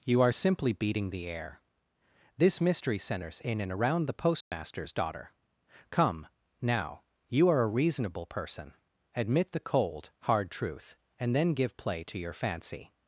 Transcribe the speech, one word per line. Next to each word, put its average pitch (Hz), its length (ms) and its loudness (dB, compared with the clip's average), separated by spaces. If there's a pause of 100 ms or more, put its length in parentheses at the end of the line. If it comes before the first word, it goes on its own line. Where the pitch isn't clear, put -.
You 123 180 4
are 123 100 8
simply 143 420 2
beating 104 400 -2
the 90 160 -6
air. 82 340 -8 (760)
This 185 240 4
mystery 165 380 2
centers 90 440 -6
in 113 160 -2
and 95 140 -2
around 135 320 2
the 139 80 -4
postmaster's 87 800 -4
daughter. 80 400 -4 (580)
Come, 92 360 0 (340)
now, 120 400 -2 (260)
you 156 220 4
are 143 140 4
a 110 140 2
reasonable 120 500 0
person. 78 460 -8 (440)
Admit 127 340 2
the 165 80 -6
cold, 85 520 0 (100)
hard 104 300 2
truth, - 440 -8 (240)
and 120 160 0
then 165 180 2
give 131 240 -2
play 85 280 -4
to - 140 -8
your 85 140 -6
fancy." - 600 -8 (140)